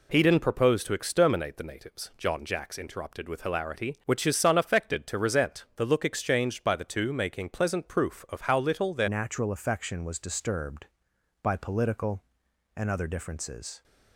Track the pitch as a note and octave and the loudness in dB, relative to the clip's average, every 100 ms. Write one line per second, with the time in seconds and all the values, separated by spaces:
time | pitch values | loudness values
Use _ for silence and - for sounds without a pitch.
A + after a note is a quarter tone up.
0 | _ D3+ E3 E3+ C3+ - B2+ A2+ - G2 | _ 6 6 6 4 4 4 4 0 -4
1 | - - E3+ F#2 D2 - D#2+ C#2+ - - | 0 4 4 4 -2 -8 -12 -12 -16 -14
2 | - - F#2+ D#2 D2 E2+ D2 - D#2+ - | -14 -2 -2 -2 -4 -6 -6 -12 -10 -10
3 | D#2 - E2 D#2+ F#2+ F2 D#2+ D#2+ A#2 C#3 | -10 -10 -8 -6 -2 -2 -4 -6 -8 -6
4 | - B2+ D#3 C#3+ F3 E3 - A3 - D#2+ | -2 0 2 4 4 4 4 0 2 -6
5 | - G2+ A2 C#3 A2 - - - A#2 D3+ | -4 -2 2 2 2 -4 -18 -4 0 2
6 | D3+ - - B2 B2 - - F2 F2 G#2+ | 0 -4 0 2 2 0 0 0 -2 -2
7 | A2+ C#3+ F#2+ - F#2 - F3 F3+ - - | -2 0 -4 -4 -8 -2 0 0 -2 0
8 | A2+ - - - - C3 C3+ D#3 G3 D3 | 0 -4 -12 -6 0 2 2 0 -2 0
9 | G#2 G#2+ A2 - A2 G2 - A2 - F2+ | 0 2 -2 -2 -2 -2 -2 -2 -4 -6
10 | E2+ E2 F2 - - F#2 D2 C#2+ - _ | -4 -6 -6 -6 -2 -2 -4 -10 -18 _
11 | _ _ _ _ A2 F#2+ - G2+ A#2 G#2+ | _ _ _ _ -2 -2 -2 0 0 0
12 | G#2+ G2 _ _ _ _ _ - G#2+ F#2+ | -2 -4 _ _ _ _ _ -6 -2 -2
13 | E2 F2 - E2 - A#1+ - - _ _ | -2 -4 -6 -8 -8 -10 -14 -16 _ _
14 | _ | _